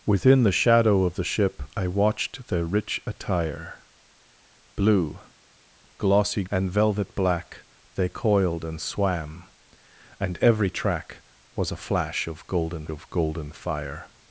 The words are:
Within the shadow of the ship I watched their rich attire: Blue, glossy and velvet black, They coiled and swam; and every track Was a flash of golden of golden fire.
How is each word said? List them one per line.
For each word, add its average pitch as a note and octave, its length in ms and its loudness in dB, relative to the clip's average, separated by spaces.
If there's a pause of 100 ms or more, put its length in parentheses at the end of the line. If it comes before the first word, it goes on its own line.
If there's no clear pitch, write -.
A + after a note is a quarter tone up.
Within B2+ 380 6
the A2 100 4
shadow A2+ 520 4
of F2+ 100 0
the F#2 100 -4
ship - 380 0 (160)
I F#2+ 100 -2
watched G2+ 600 -2
their E2+ 180 0
rich F#2+ 400 -2
attire: E2+ 800 -4 (920)
Blue, G2 440 2 (760)
glossy G2 540 2
and F#2+ 200 0
velvet G#2 460 0
black, F2+ 480 -2 (300)
They F#2 160 0
coiled F#2 560 0
and D#2+ 120 -6
swam; E2+ 720 -4 (680)
and F2+ 200 -4
every A2 280 4
track - 540 -4 (320)
Was F#2 160 -2
a F2 60 -6
flash E2 500 -4
of D#2 220 -10
golden E2 400 -2
of D#2 240 -10
golden D#2 420 -2
fire. D2+ 580 -8 (200)